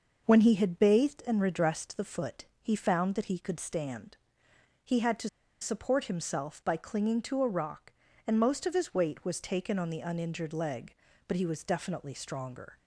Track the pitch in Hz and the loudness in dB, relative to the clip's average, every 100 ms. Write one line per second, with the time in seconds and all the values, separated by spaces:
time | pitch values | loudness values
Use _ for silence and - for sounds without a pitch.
0 | _ _ - 226 220 190 202 170 208 214 | _ _ 6 8 8 6 2 4 6 6
1 | 285 - - 220 190 170 160 160 - - | 4 -2 -2 0 0 2 0 0 -10 -8
2 | 202 - 135 - - _ - 214 - 170 | -6 -6 -6 -8 -20 _ -2 0 2 2
3 | 185 196 - 180 - 165 - 170 143 117 | 2 -2 -4 -4 -4 -6 -6 -6 -6 -10
4 | - - _ _ _ _ _ _ - 247 | -14 -20 _ _ _ _ _ _ -2 0
5 | 233 214 214 _ _ _ - 208 - 269 | 2 -2 -6 _ _ _ -8 -6 0 0
6 | - 175 - 156 147 - - 165 - 214 | 0 -6 -4 -6 -6 -6 -2 -2 -4 -2
7 | 214 226 - 269 254 175 151 147 - _ | 0 0 -2 -2 0 -2 -4 -10 -20 _
8 | _ _ - 220 233 285 349 349 330 185 | _ _ 0 2 2 2 0 0 0 0
9 | 160 - 185 170 - 185 - 196 170 160 | 0 -2 -6 -6 -4 -4 -2 -4 -2 -4
10 | 170 170 165 160 160 160 160 120 - _ | -6 -4 -4 -6 -6 -4 -4 -6 -10 _
11 | _ _ - 180 175 156 - 170 - 165 | _ _ -4 -2 0 -4 -2 -4 -2 -6
12 | 143 127 - 139 131 123 - - | -8 -12 -8 -8 -8 -12 -16 -18